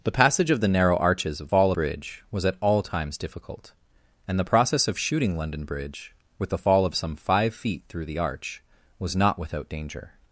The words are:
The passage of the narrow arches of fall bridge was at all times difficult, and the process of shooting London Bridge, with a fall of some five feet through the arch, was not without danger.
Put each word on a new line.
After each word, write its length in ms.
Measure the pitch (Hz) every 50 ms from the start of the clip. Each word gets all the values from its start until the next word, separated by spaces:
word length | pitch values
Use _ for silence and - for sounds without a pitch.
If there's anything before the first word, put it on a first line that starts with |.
| _
The 140 | 110 -
passage 320 | 131 127 139 - - 180 156
of 120 | 156 113
the 120 | 107 98 95
narrow 240 | 92 92 90 87
arches 420 | - - 90 92 - - 80 73 -
of 100 | 76
fall 260 | - - 95 98 95 92
bridge 500 | 87 78 71 71 73 - - - - _ _
was 140 | - 98 87
at 120 | 95 92 -
all 220 | 104 104 104 107 98
times 340 | - - 85 78 73 71
difficult, 560 | - - - - - - - 78 - - - _ _ _ _ _ _ _ _ _ _ _
and 120 | - 92 92
the 60 | 90
process 420 | - - 113 127 - - 143 -
of 120 | - 98 -
shooting 400 | - - 147 156 139 101 85 80
London 260 | 78 78 78 76 76
Bridge, 480 | - 73 69 71 73 73 - - - - _ _ _ _
with 160 | _ 101 - -
a 60 | 87
fall 260 | - 101 95 95 95
of 100 | 87 82
some 200 | - - 80 76
five 400 | - _ - 92 101 110 113 110
feet 300 | - - 117 87 - _ _
through 160 | - 85 80
the 140 | 76 76 82
arch, 420 | 85 73 67 73 - - - - _ _ _ _ _ _ _ _
was 160 | 95 85 78
not 240 | 92 101 101 - -
without 300 | 80 - - 76 - _
danger. 440 | 78 78 78 71 - 58 52 - _ _ _ _